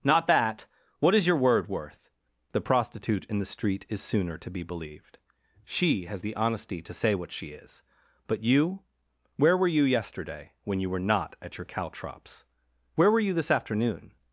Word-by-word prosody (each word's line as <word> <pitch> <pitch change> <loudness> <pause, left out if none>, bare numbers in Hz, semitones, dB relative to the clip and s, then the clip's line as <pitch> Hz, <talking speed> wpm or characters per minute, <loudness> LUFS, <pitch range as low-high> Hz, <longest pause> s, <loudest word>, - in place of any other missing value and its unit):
"Not 155 +4 +5
that? 110 -1 +3 0.3
What 165 +6 +5
is 210 -5 +5
your 180 - +5
word 130 -4 +3
worth? - - -8 0.4
The - - +1
prostitute 105 -4 0
in 105 - -3
the 100 - -1
street 100 0 -3
is 105 -3 -5
sooner 90 -6 -1
to - - -10
be 90 -1 -6
believed. 80 -3 -11 0.4
She 125 - +1
has 90 +1 -8
the 105 +2 -6
honesty 110 -5 -2
to - - -12
say 110 -3 +2
what 90 -3 -6
she - - -6
is, - - -15 0.5
but 110 -1 -1
you, 150 +11 +3 0.5
Where 165 +6 +5
were 185 -1 +3
you 150 -3 +4
yesterday 125 -5 -2
when 100 -2 -2
you 95 - -2
were 90 0 -3
not 100 -5 +1
at - - -10
your - - -7
caltrops? - - -9 0.5
Where 205 - +6
were 225 - +4
you 200 -4 +1
this 165 -4 -1
afternoon?" 115 +1 0
110 Hz, 185 wpm, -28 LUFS, 95-150 Hz, 0.5 s, Where